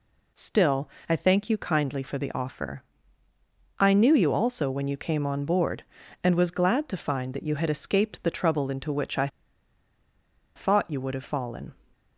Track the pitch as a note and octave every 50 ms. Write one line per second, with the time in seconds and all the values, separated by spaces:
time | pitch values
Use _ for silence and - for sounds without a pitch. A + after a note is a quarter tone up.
0 | _ _ _ _ _ _ _ - - - _ G#3+ F3+ D3 C#3 C3+ - - - -
1 | - - E3 D#3 - F#3 F#3+ G3+ - - A3 G3+ - - E3 D3+ D3 C3+ - C3+
2 | C3+ - - C3 D3 - - C3 B2+ B2+ - - C#3+ C3 C#3 C3 _ _ _ _
3 | _ _ _ _ _ _ _ _ _ _ _ _ _ _ _ _ G3 G3 G3 G3+
4 | G#3+ C4+ D#4+ C4 F3+ D3 A2 C#3 G#3+ B3 - - D3 C3+ C3 C#3 C#3 C#3 C#3 C#3
5 | - - D#3+ D3+ D3 C#3+ C#3 C#3+ C#3+ D3 F3 F#3 E3 F2 F2+ C#3 - _ _ -
6 | - - - _ - F#3 F3 E3+ F3+ F3 - F#3+ F3+ F3+ A3 C#4+ D4+ - F#3+ E3
7 | - - C#3 C3 B2+ C3 B2+ - C#3+ D3+ D3+ C#3+ E3 D3+ D3 - - - - G3
8 | G#3+ G#3+ - - - E3+ - - - E3+ D3 D3+ C#3 C3+ C3+ C3+ - D#3 C#3+ C#3+
9 | C#3 - - - C3+ C#3 _ _ _ _ _ _ _ _ _ _ _ _ _ _
10 | _ _ _ _ _ _ _ _ _ _ _ - - F#3+ G3+ G#3 - - D3+ C3+
11 | B2+ C3+ C3 C3+ C3 - - C3+ B2+ A#2+ A#2 B2 C3+ - - _ _ _ _ _
12 | _ _ _